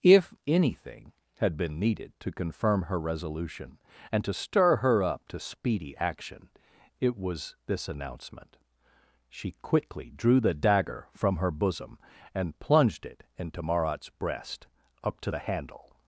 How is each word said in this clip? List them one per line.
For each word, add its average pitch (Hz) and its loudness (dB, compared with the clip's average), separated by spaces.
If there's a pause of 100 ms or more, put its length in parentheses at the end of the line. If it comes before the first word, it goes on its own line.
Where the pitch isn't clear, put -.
If 180 8 (140)
anything 143 0 (240)
had 95 0
been 78 -4
needed 107 -2
to 95 -6
confirm 95 0
her 87 -2
resolution 80 -6 (340)
and 107 0
to 101 -2
stir 180 2
her 113 2
up 82 -4
to 87 -10
speedy 92 -4
action, - -6 (500)
it 123 0
was 90 -6 (120)
this 98 -4
announcement. - -10 (720)
She - -8
quickly - -2
drew 123 6
the 101 2
dagger 98 2
from 98 0
her 87 0
bosom 76 -2 (340)
and 87 -4
plunged 143 2
it - -14 (140)
into 85 -8
Marat's 80 -2
breast - -8 (380)
up - -4
to - -4
the 80 -4
handle. - -8 (180)